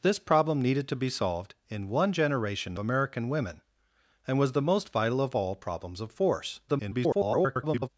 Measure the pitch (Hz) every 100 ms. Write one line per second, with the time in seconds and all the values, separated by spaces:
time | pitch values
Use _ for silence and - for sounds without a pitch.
0 | 180 208 - 156 156 147 127 135 139 131
1 | 131 - 98 85 95 - _ 107 98 123
2 | 196 165 147 135 104 101 95 90 107 131
3 | 135 - 117 151 98 80 _ _ _ _
4 | _ _ - 135 139 135 143 202 - 110
5 | 113 127 135 123 95 98 - 85 90 90
6 | 110 - 190 87 - - _ 143 104 117
7 | 123 117 101 120 180 127 151 127 127